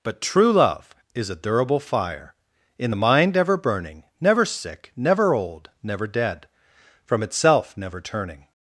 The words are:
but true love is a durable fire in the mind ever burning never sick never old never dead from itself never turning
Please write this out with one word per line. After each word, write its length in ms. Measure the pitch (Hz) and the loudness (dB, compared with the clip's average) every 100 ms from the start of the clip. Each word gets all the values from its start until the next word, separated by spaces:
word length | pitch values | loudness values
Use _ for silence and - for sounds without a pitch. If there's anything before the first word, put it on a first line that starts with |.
but 180 | 117 - | -8 -8
true 300 | - 185 233 | -2 4 4
love 440 | 202 120 76 - _ _ | 6 4 2 -12 _ _
is 160 | 123 98 | -8 -8
a 60 | |
durable 440 | 82 107 113 127 143 | -6 -2 0 0 -2
fire 560 | - 120 90 73 73 _ _ _ _ - | -2 -2 -2 -8 -14 _ _ _ _ -6
in 140 | 123 | -4
the 60 | |
mind 420 | 101 113 139 180 185 | 0 4 4 4 2
ever 200 | 180 190 | 0 0
burning 480 | 131 98 82 78 _ _ | 0 -2 -6 -16 _ _
never 240 | 185 220 | 0 2
sick 480 | 214 - 87 - - - | 0 -4 -12 -14 -16 -4
never 360 | 135 190 202 | 0 2 2
old 380 | 127 90 80 - _ | 0 -2 -10 -20 _
never 240 | 107 101 107 | -8 -6 -4
dead 400 | 117 113 82 - _ _ _ _ _ | -2 -4 -6 -14 _ _ _ _ _
from 180 | _ 113 | _ -4
itself 540 | 104 - 160 143 - - | -2 0 4 4 0 -10
never 240 | 95 90 | -10 -10
turning 480 | - 107 92 76 _ _ | -8 -8 -8 -12 _ _